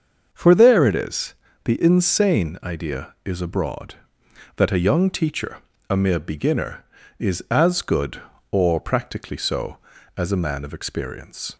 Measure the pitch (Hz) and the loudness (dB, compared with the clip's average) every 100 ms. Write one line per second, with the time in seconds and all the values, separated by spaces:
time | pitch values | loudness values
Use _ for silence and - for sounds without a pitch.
0 | _ _ _ - 170 180 240 214 127 78 | _ _ _ 2 4 8 8 8 4 2
1 | 50 - - _ _ _ - 117 165 180 | -4 -10 -12 _ _ _ -4 2 4 4
2 | 170 - 202 139 80 85 87 82 80 67 | 2 0 2 2 -2 -6 -10 -8 -6 -6
3 | - _ - 87 87 98 76 - - - | -10 _ -8 -6 -4 -2 -4 -6 -14 -20
4 | _ _ _ - - - 92 92 90 147 | _ _ _ -20 -20 0 2 4 4 4
5 | 185 - 156 - - - _ _ _ 98 | 2 0 -2 -2 -10 -12 _ _ _ 0
6 | 98 85 85 78 143 143 57 - _ _ | 2 0 -2 -4 -2 0 -4 -8 _ _
7 | - _ 104 87 - 123 175 175 - 76 | -20 _ -2 -2 0 2 2 0 -2 -2
8 | 71 - - _ _ 98 87 82 - 120 | -2 -8 -20 _ _ 0 2 0 -2 -4
9 | - - - 71 - 69 52 - _ - | -4 -12 -10 -8 -6 -6 -6 -12 _ -20
10 | _ - 90 95 80 69 71 82 - - | _ -6 -2 -2 -2 -6 -10 -12 -8 -8
11 | 65 62 - - - | -8 -12 -16 -14 -14